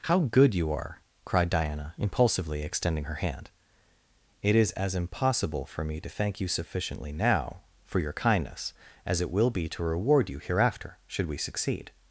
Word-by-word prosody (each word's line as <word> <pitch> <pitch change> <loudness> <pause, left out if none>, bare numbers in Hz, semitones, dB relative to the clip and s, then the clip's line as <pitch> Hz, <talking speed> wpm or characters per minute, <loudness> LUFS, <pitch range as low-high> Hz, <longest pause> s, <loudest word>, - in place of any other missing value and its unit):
"How 170 +2 +4
good 135 - +5
you 80 -3 0
are!" 75 - -6 0.3
cried 90 -2 +2
Diana, 75 -1 -2
impulsively 95 -9 +3
extending 75 0 -1
her 75 0 -7
hand. - - -5 0.9
"It 105 +1 +3
is 110 -5 +6
as 95 +2 -3
impossible 90 - 0
for 80 - -6
me 75 0 -5
to - - -10
thank 105 -2 -3
you 95 - -2
sufficiently 75 -3 -2
now 95 - 0 0.2
for - - -1
your 75 -3 -3
kindness - - 0 0.3
as 90 0 +2
it 90 - -2
will 110 +7 +3
be 85 -7 -3
to 85 - -6
reward 105 - +3
you 70 - -8
hereafter, - - 0
should 95 - -3
we 75 -2 -5
succeed." - - -2
90 Hz, 175 wpm, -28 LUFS, 75-105 Hz, 0.9 s, is